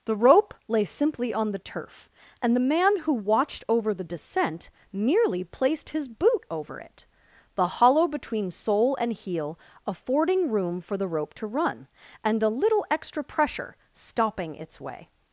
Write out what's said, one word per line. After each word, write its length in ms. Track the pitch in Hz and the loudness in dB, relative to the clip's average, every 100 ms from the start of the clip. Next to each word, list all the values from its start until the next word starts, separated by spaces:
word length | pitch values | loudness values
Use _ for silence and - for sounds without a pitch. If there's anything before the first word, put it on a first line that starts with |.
The 100 | - | -4
rope 400 | 208 240 359 - - - | 4 8 8 6 -16 -2
lay 160 | 220 | 0
simply 480 | 208 - 294 - 247 | 0 0 0 0 -4
on 200 | 220 214 | -2 -2
the 80 | 190 | -4
turf, 500 | - 175 - - - _ - _ | -8 -10 -10 -18 -20 _ -20 _
and 140 | 240 240 | 2 4
the 140 | 254 | 2
man 300 | 311 381 403 | 2 2 2
who 120 | 311 | 0
watched 520 | 247 196 220 - - - | 0 2 2 2 -4 0
over 260 | 233 214 | 0 0
the 100 | 185 | -4
descent, 680 | 170 175 - 370 349 165 - _ _ | -6 -8 -4 -2 0 -4 -12 _ _
merely 500 | 196 220 392 453 180 | -2 2 2 2 0
placed 460 | 180 - 262 302 - | -6 -2 -2 -2 -4
his 180 | 311 269 | -6 -6
boot 380 | 220 403 508 _ | -4 -2 -2 _
over 300 | 160 147 127 | -10 -8 -12
it, 240 | 107 - - _ _ _ _ - | -14 -20 -20 _ _ _ _ 0
the 120 | 175 | 0
hollow 400 | - 247 294 330 | 6 6 6 2
between 420 | 285 - 220 190 | -2 -4 -4 -4
sole 440 | - - 208 247 277 | -4 0 2 2 2
and 120 | 240 | -4
heel 460 | 214 - 170 147 165 - - - | -4 -4 -4 -4 -8 -18 -10 -8
affording 640 | 185 - 277 320 370 330 | -8 -2 0 2 2 2
room 280 | 214 180 175 | 0 0 -4
for 180 | - 196 | -6 -4
the 120 | 190 | -2
rope 260 | 160 151 | -2 -4
to 140 | - 214 | -8 -6
run, 400 | 247 330 117 139 _ - - | -2 -2 -4 -16 _ -20 -6
and 180 | 220 220 | -2 0
a 40 | 214 | 0
little 380 | 226 427 427 - | 0 2 0 0
extra 360 | 320 - 311 | -4 -2 -8
pressure 520 | 277 - 294 - 123 - _ | -6 0 0 -2 -10 -16 _
stopping 600 | - - - 220 202 165 | -8 -4 0 -2 -2 -8
its 240 | 147 165 - | -10 -12 -12
way. 300 | 139 - 170 _ _ | -12 -12 -18 _ _